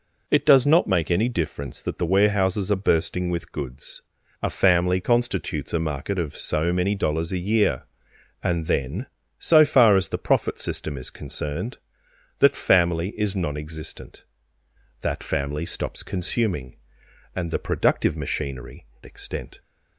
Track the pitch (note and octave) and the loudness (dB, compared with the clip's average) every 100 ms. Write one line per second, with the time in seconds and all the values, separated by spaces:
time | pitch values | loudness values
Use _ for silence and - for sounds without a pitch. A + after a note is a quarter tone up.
0 | _ _ _ - - C3+ C3+ D#3+ - F2+ | _ _ _ 2 6 6 6 2 4 0
1 | E2 F2 A#2+ A#2 D#2+ - C#2 - - - | 2 0 2 0 -2 -4 -8 -6 -6 -4
2 | E2 G2 G#2 G2+ F#2+ G2 F#2+ F#2+ F2+ E2 | 2 4 4 4 0 0 -2 0 2 2
3 | - F2+ F2+ F2 - D#2 C2+ C2 - - | 0 -4 -2 -2 -4 -6 -6 -8 -14 -16
4 | _ _ _ _ G2 - F#2+ F2 F2+ F#2 | _ _ _ _ -6 2 4 4 2 0
5 | - A#2+ - F2+ - D#2 - E2 D#2+ C#2 | 2 2 2 -4 -4 -6 -2 -2 -2 -4
6 | - F#2 D#2 - - D#2 E2+ F2+ F#2 G2+ | -4 -2 -4 -6 -4 0 0 0 0 0
7 | D#2+ D#2 E2 F#2 F#2 A2 F#2+ B1+ _ _ | 0 0 -2 -4 0 2 2 0 _ _
8 | _ _ _ _ F#2 E2+ D#2+ D#2 C2 E2 | _ _ _ _ -2 0 0 0 0 -6
9 | - _ _ _ - D#3 D3+ C3 A2+ G2 | -8 _ _ _ 2 4 6 6 6 4
10 | F#2 - - G#2+ - - - D#2 D#2+ C#2 | 2 -6 0 0 0 -6 -6 -4 -6 -6
11 | B1+ - D2 - D2+ D2 A2+ - _ _ | -8 -10 -10 -4 -4 -2 -6 -10 _ _
12 | _ _ _ _ C#3 - - F#2 F2 E2 | _ _ _ _ 2 2 2 4 4 0
13 | F2+ - G#2 F#2+ D#2+ D2 D2+ D#2+ D2+ - | -4 -2 -2 0 -2 -4 -6 -6 -8 -8
14 | B1+ - _ _ _ _ _ _ _ _ | -14 -16 _ _ _ _ _ _ _ _
15 | E2+ D2 - D2+ C#2+ D2 E2 - C#2+ - | -6 -6 -4 -2 -2 -4 -6 -4 -6 -6
16 | - F#2 - - A2 D#2+ B1 - _ _ | -6 -6 -4 0 0 -2 -8 -18 _ _
17 | _ _ _ F#2 E2+ D#2+ - D#2+ A#2 - | _ _ _ -6 -4 -4 -2 2 2 2
18 | F2+ D2+ D2+ - C#2+ C2 B1 C#2+ - _ | -2 -2 -6 -4 -6 -6 -10 -14 -20 _
19 | - - - D2+ C2+ - _ _ _ | -18 -14 -6 -6 -8 -16 _ _ _